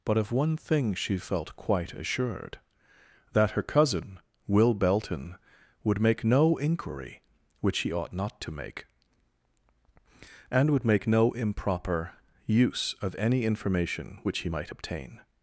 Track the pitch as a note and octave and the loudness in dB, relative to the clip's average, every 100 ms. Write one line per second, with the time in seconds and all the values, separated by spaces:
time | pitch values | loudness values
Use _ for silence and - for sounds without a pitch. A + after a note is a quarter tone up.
0 | - A2 G#2 A#2+ D#3 D#3 - D#3 A#2+ F#2 | 0 0 0 0 0 -2 0 0 0 -2
1 | - F#2 - F2+ D#2+ - - F#2+ F2 - | -2 -2 0 -4 -4 -10 -2 0 -2 -8
2 | - - B2+ F#2+ - - _ _ _ _ | -6 -4 -4 -6 -12 -16 _ _ _ _
3 | _ _ _ G#2+ G#2 - - D3 D3+ F#2+ | _ _ _ 2 2 0 0 2 2 0
4 | F#2+ F#2 _ _ - G2+ A#2 G#2+ F#2 G2+ | -6 -18 _ _ 2 4 4 4 2 2
5 | - D#2 E2 F2+ _ _ _ _ A2 G2 | 0 -8 -8 -14 _ _ _ _ -2 2
6 | A2+ A2+ A2+ B2+ D#3+ E3 D3 E3 - C#2 | 2 2 2 4 4 2 0 -2 -4 -10
7 | B1+ - _ _ _ _ G2+ - G2+ F2 | -10 -16 _ _ _ _ -2 0 -2 -4
8 | D#2+ F2+ G2+ _ - D2 A#1 - - _ | -4 -4 -6 _ -10 -8 -10 -12 -20 _
9 | _ _ _ _ _ _ _ _ _ _ | _ _ _ _ _ _ _ _ _ _
10 | _ _ - - - B2+ D3+ C#3+ A2+ G#2 | _ _ -20 -20 -2 2 4 2 4 2
11 | - A2 A#2 A#2 A2 - - F2+ - E2+ | 4 4 4 2 -4 -2 -2 -2 -2 -2
12 | E2 - _ _ - A2 B2 - - - | -4 -14 _ _ 0 4 4 2 -8 -6
13 | F#2+ - A2 B2+ A2 G#2+ G2+ F#2 F2 - | -6 -2 0 0 0 -2 0 0 0 -4
14 | B1+ - G2+ - F2 D#2+ D2+ - - D#2+ | -10 -4 -4 -2 -4 -4 -6 -12 -8 -10
15 | B1 - _ _ | -10 -18 _ _